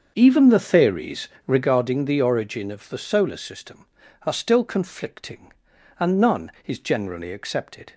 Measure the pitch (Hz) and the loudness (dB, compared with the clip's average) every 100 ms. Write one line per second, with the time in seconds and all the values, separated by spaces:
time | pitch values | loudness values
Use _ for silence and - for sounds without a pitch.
0 | _ - 254 269 269 214 - 180 123 87 | _ 4 6 8 6 6 4 4 4 2
1 | 76 - - - - 131 131 127 120 131 | -8 -12 -14 -16 -2 0 2 0 0 -4
2 | 139 143 127 120 104 113 101 101 - 131 | -2 0 0 -2 -4 -8 -10 -12 -12 -14
3 | - 208 170 82 - - - - _ _ | -2 -2 -2 -4 -14 -16 -20 -20 _ _
4 | - _ - - - 240 233 196 180 - | -20 _ -8 -6 0 0 2 -4 -6 -10
5 | - - - - - _ _ _ _ _ | -14 -14 -18 -18 -20 _ _ _ _ _
6 | 175 190 233 123 82 _ - 120 - 123 | -2 2 2 0 -6 _ -12 -10 -4 -4
7 | 98 87 85 101 - 139 - - - | -4 -8 -10 -12 -8 -8 -8 -20 -20